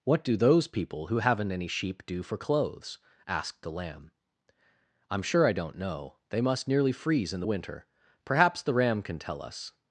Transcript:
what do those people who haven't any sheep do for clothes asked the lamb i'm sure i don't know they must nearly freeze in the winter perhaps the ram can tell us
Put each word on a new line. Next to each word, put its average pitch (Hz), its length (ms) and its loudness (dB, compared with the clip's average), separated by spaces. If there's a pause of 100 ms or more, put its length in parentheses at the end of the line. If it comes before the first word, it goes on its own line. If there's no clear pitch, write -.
what 160 200 2
do 120 120 2
those 139 320 6
people 78 400 -4
who 110 120 0
haven't 107 340 2
any 90 160 -4
sheep - 380 -6
do 90 160 -4
for 101 160 -6
clothes - 600 -2 (300)
asked 85 340 -6
the 80 100 -8
lamb 78 400 -10 (960)
i'm 95 120 -2
sure 165 240 4
i 113 60 4
don't 87 240 -4
know 78 400 -8 (140)
they 113 120 -2
must 131 260 0
nearly 135 240 2
freeze 127 420 -2
in 92 60 -4
the 104 80 -2
winter 95 420 -4 (380)
perhaps 170 380 2
the 135 120 0
ram 120 280 4
can 82 160 -6
tell 71 220 -8
us - 320 -14 (180)